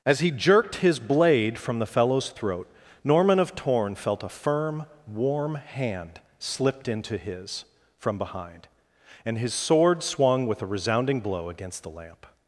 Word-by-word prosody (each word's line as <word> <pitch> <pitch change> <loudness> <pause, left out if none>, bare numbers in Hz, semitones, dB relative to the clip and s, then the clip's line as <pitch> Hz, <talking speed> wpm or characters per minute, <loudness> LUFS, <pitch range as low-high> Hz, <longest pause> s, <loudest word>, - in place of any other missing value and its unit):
As 145 +1 +4
he 175 +2 +2
jerked 190 - +4
his 175 -4 +3
blade 140 -7 +3
from 120 -2 -4
the 110 - -1
fellow's 120 +3 +1
throat, 95 -5 -6 0.4
Norman 180 +7 +5
of 180 - +1
Torn 115 -7 -1
felt 100 +1 -4
a - - -8
firm, 155 +1 -3 0.2
warm 140 +7 -2
hand 110 - -7 0.2
slipped 135 -1 -2
into 110 -2 -4
his 90 +1 -9 0.3
from 110 -2 -3
behind, 90 -3 -10 0.6
and 115 0 -4
his 120 -1 -3
sword 170 +6 +4
swung 130 -7 +2
with 110 - -3
a - - -5
resounding 115 +7 0
blow 90 -5 -5
against 90 +1 -11
the - - -12
lamp. 85 +1 -18
120 Hz, 160 wpm, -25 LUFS, 100-150 Hz, 0.6 s, Norman